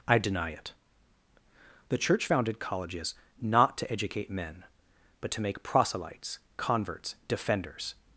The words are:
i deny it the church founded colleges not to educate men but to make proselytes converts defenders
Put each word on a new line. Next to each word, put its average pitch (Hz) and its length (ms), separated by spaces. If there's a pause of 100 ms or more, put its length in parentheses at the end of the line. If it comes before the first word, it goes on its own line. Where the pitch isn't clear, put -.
i 120 100
deny 95 340
it - 220 (1160)
the 123 80
church - 300
founded 120 340
colleges 87 560 (260)
not 117 380
to - 140
educate 104 380
men 87 340 (560)
but 110 120
to - 80
make 101 220
proselytes - 760 (180)
converts 104 600 (100)
defenders - 680 (220)